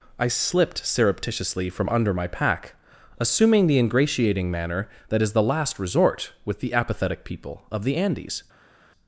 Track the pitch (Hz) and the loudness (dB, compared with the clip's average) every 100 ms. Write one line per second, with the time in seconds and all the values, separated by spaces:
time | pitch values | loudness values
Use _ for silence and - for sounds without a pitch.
0 | - - 123 - - 180 170 - - - | -20 -4 -2 -2 0 2 0 -2 -4 2
1 | 107 90 - - 92 92 92 - 98 117 | 2 2 -6 -4 -4 -2 -4 -2 0 2
2 | 107 90 87 - 143 82 - - _ - | 2 0 -4 -2 -2 -2 -6 -20 _ -20
3 | - - 120 - 220 220 175 139 117 120 | -20 -4 0 4 6 6 6 4 4 2
4 | 143 - 110 95 90 85 85 87 101 - | 0 2 2 2 0 -2 -2 -4 -6 -12
5 | - 110 107 110 107 151 147 - 92 135 | -4 0 2 2 0 0 -4 -4 -2 2
6 | 185 - - - - 101 120 120 120 - | 2 0 -12 -10 -8 -6 -2 -2 0 -2
7 | 92 85 - 85 71 80 _ 107 113 135 | -2 -4 -8 -10 -10 -14 _ -4 -2 -2
8 | 196 143 - - - _ _ _ _ _ | -2 -4 -6 -12 -12 _ _ _ _ _